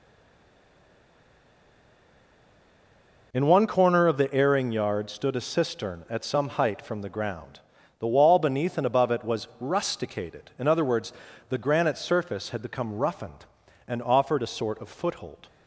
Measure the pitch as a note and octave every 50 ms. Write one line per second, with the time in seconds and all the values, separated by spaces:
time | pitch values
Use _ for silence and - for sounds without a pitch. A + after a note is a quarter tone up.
0 | _ _ _ _ _ _ _ _ _ _ _ _ _ _ _ _ _ _ _ _
1 | _ _ _ _ _ _ _ _ _ A#3+ A3+ _ _ _ _ _ _ _ _ _
2 | _ _ _ _ _ _ _ _ _ _ _ _ _ _ _ _ _ _ _ _
3 | _ _ _ _ _ _ - B2+ C#3 D3 F3 G3 A3 G#3+ - F#3 F#3 F3+ F3 F3
4 | E3+ E3+ D3 C3+ C#3 C#3 - C3+ C#3 C#3 C#3+ C3+ C3 A#2+ A2+ G#2+ G#2 G#2 G#2 G#2
5 | G#2+ G#2+ - - - C3+ B2+ B2+ - - - F3 D#3+ - - - B2 G2 F2 E2+
6 | E2 - A#2+ A2+ - - - D3 D3 C3 - - C#3 A2+ G2 - - - A2+ G#2
7 | G2+ G2 F2 G#2+ G#2+ G#2 F#2 E2 D2 C#2+ - - _ _ _ _ _ _ _ _
8 | A2+ A#2 A#2 C3+ C#3+ D#3+ F3+ F3+ D#3 C#3+ C3 C#3 D#3 F3+ - - C#3 B2 A2 B2+
9 | B2 A2+ A#2+ A2+ - A2 A#2 G#2+ - - - - A#2+ C3+ F3 G3+ - - - -
10 | B2+ - - A2 F#2 D#2+ - C#2+ - - _ - B2 C#3+ D#3+ E3 D#3 B2+ A#2+ A2+
11 | A2+ - - - - - - - - _ C3 A#2+ G2+ C3+ D3 E3 E3+ D#3+ - -
12 | - - F3 F3+ - - G#2+ F#2+ - - - A2+ A2 A2 - - B2 A2 G#2 G#2
13 | C3+ D#3+ E3+ - A2+ E2+ C#2+ - - _ _ _ _ _ _ _ _ - A#2+ A#2
14 | B2 B2 B2 C3+ C#3 - D#3 C3+ A#2+ - - - A#2 G#2+ G#2+ - A2 - - -
15 | - F3 - - G#2+ D#2+ C#2+ _ - - _ _ _